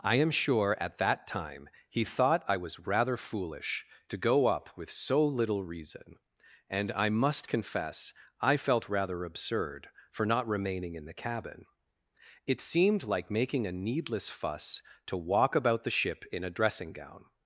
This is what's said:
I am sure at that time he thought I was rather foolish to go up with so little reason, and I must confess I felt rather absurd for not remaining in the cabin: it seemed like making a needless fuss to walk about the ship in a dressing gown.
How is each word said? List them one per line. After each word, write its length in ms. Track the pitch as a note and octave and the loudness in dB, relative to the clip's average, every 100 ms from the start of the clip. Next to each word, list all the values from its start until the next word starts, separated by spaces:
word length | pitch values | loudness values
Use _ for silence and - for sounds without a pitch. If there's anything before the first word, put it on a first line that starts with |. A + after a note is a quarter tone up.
I 120 | G2 | 4
am 160 | A#2+ D#3+ | 4 4
sure 440 | D3+ - A#2 G2+ G#2+ | 2 2 2 2 0
at 180 | F2 - | -2 0
that 300 | G2+ - - | 0 0 -2
time 420 | G2 D#2 C#2 C#2+ - _ | -6 -6 -12 -18 -20 _
he 160 | A#2+ | -2
thought 400 | A2 - C3 E3+ - | -2 2 4 4 2
I 100 | G2 | -2
was 300 | F2 - F2 | -2 -8 0
rather 300 | G2+ A#2+ A#2+ | 2 2 0
foolish 680 | - G#2+ F2 D2 - - - - _ | -4 -6 -4 -6 -6 -8 -10 -20 _
to 80 | F#2+ | -2
go 300 | A#2 C#3 A#2+ | 2 4 4
up 280 | D#2+ - | 2 -4
with 140 | - D#2+ | -14 -6
so 340 | - - C#3 | -4 0 2
little 400 | D3+ C3 A2 G2+ | 2 2 0 0
reason, 540 | F2+ E2+ D2+ - - - _ _ - - _ | -2 -8 -8 -12 -16 -20 _ _ -20 -20 _
and 240 | G2 G#2 | -2 0
I 160 | - G#2+ | 0 2
must 380 | G#2+ C#3 D3+ - | 4 2 0 0
confess 640 | A#2 G#2 G2 D#2+ - - - - _ | -4 -2 -4 -2 -4 -6 -10 -20 _
I 160 | A#2+ D3 | 0 2
felt 320 | - A#2+ - | 2 0 0
rather 340 | G2+ F#2+ F2+ | -2 -2 -4
absurd 680 | F2 D#2+ - A2+ D#2 C#2+ - - _ | -6 -6 -4 -2 -4 -8 -18 -20 _
for 160 | - | -2
not 220 | G#2+ A#2 A#2 | 0 2 0
remaining 480 | G2+ G2 F#2 F2 | -2 -2 -4 -6
in 100 | E2 | -8
the 80 | D2+ | -12
cabin: 540 | - A#2+ A#2 G2+ F#2+ - _ _ _ _ _ - - - | -8 -6 -6 -8 -16 -20 _ _ _ _ _ -20 -12 -4
it 120 | C3 | 0
seemed 440 | - E3 F#3+ G#3 | 2 4 4 4
like 260 | A2 F#2+ - | 0 -2 0
making 380 | G#2 C3 C3+ G2+ | -2 0 0 -2
a 100 | F2+ | -2
needless 500 | G2+ C#3 C#3 A2 - | -2 2 2 2 -2
fuss 540 | - E2 D2+ - - - - | -2 -4 -2 -2 -2 -6 -20
to 100 | - | -6
walk 380 | F#2 E2+ G2+ B2+ | -4 2 4 6
about 300 | D3 A#2+ A#2 | 4 4 2
the 100 | B2 | 0
ship 320 | - F#2 D#2+ - | 0 -2 -4 -8
in 120 | F2+ | -6
a 60 | F#2 | -6
dressing 440 | F2 A2 - E2 | 0 0 0 -8
gown. 320 | D2+ C#2+ D#2+ - _ | -12 -16 -18 -20 _